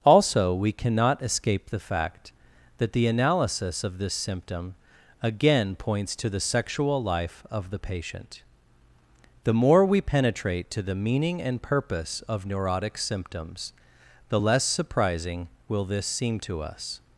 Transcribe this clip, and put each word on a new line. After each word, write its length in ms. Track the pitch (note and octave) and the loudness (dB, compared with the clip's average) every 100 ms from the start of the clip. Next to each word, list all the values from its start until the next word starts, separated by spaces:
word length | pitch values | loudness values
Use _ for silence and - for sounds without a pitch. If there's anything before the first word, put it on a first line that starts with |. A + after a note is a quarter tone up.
Also 500 | C#3+ F3+ G3+ - F2+ | 10 8 8 2 2
we 180 | F2+ G#2+ | 2 0
cannot 500 | - A#2+ A2 A#2+ D3 | 0 0 4 4 2
escape 480 | B2+ - - G2 - | -2 -2 0 0 -2
the 100 | G#2 | -10
fact 520 | - F2+ D#2+ - - _ - - - - | -4 -2 -2 -6 -20 _ -20 -20 -20 -4
that 140 | A#2 | -2
the 140 | A#2+ A#2 | 2 2
analysis 760 | A#2 C3+ F3+ A#2 - F#2 - | 4 2 2 0 -2 -4 -4
of 140 | G2+ F2+ | -6 -4
this 160 | G2 | -4
symptom 640 | - - F#2 - F2 F2+ F2+ _ - - _ | -4 -4 -6 -6 -8 -8 -12 _ -20 -20 _
again 540 | A#2 G#2+ D3 C#3 G2 | -4 2 4 4 0
points 400 | F#2+ - G2+ G2+ | -4 -2 -2 -2
to 140 | - A2+ | -4 -4
the 100 | F#2+ | -2
sexual 640 | - A#2+ - - C#3+ C#3 | -2 -2 -2 -2 0 0
life 420 | G#2 F2 E2+ - - | 0 -2 -2 -8 -8
of 180 | A2 F#2 | -8 -6
the 100 | G2+ | -8
patient. 640 | - F2+ - F2+ - - - _ _ _ _ _ _ _ - - | -6 -6 -8 -12 -16 -20 -20 _ _ _ _ _ _ _ -20 -4
The 100 | - | 0
more 320 | A2+ B2+ F3 | 4 6 6
we 160 | G3 G3 | 6 2
penetrate 680 | - C#3+ B2+ - G2+ F2+ - | 2 2 0 0 -4 -4 -4
to 100 | - | -6
the 140 | F#2+ | -4
meaning 460 | F#2+ G#2+ C3 D#3+ F3 | -2 0 0 0 -2
and 200 | B2+ B2 | -4 -6
purpose 640 | - C#3+ - F2 D#2+ - - | -2 -2 0 -6 -4 -10 -6
of 180 | G#2+ | -6
neurotic 520 | G2 G2 F#2+ F#2 G#2 - | -4 -2 0 -2 -4 -6
symptoms, 760 | - G2+ F2+ F2 D#2+ E2+ - _ _ _ - - - | -4 -4 -6 -10 -10 -12 -14 _ _ _ -20 -20 -2
the 100 | G#2+ | 0
less 280 | G#2 B2 | 4 2
surprising 840 | - - D#3+ - G2 E2+ F2 F2 E2+ - - | 2 -2 -2 0 0 0 -4 -6 -10 -16 -4
will 180 | G#2 | -4
this 220 | F#2+ G2+ - | -2 -4 -4
seem 320 | - A#2+ A2 | -4 -2 -4
to 200 | - E2+ | -4 -6
us. 400 | D#2 - - - _ | -6 -10 -12 -12 _